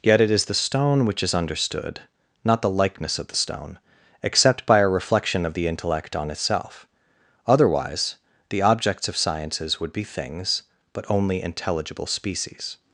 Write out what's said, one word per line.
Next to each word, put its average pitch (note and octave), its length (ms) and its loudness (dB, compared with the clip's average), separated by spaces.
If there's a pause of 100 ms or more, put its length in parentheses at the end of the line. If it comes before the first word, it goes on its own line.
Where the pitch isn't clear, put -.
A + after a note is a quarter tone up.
Yet A2 160 6
it A2 120 4
is G#2 160 2
the G#2 80 -8
stone C#3 520 2
which G#2 160 -2
is F#2 120 -2
understood, D#2+ 680 -4 (420)
not A2+ 180 2
the G#2 80 0
likeness F#2+ 500 -2
of - 80 -8
the - 80 -16
stone; - 440 -6 (440)
except - 420 2
by G#2+ 140 8
a G2+ 80 6
reflection F#2 580 2
of E2 80 -4
the F2 140 0
intellect E2 480 -4
on D2+ 160 -4
itself: - 560 -4 (580)
otherwise, F2 720 2 (340)
the G2 120 -2
objects G#2 460 2
of - 100 -6
sciences D#2 640 -4
would D#2+ 140 -6
be G#2+ 100 -4
things, D#2 600 -6 (300)
but G2+ 160 -8
only G2 320 2
intelligible E2+ 640 -6
species. - 720 -8 (160)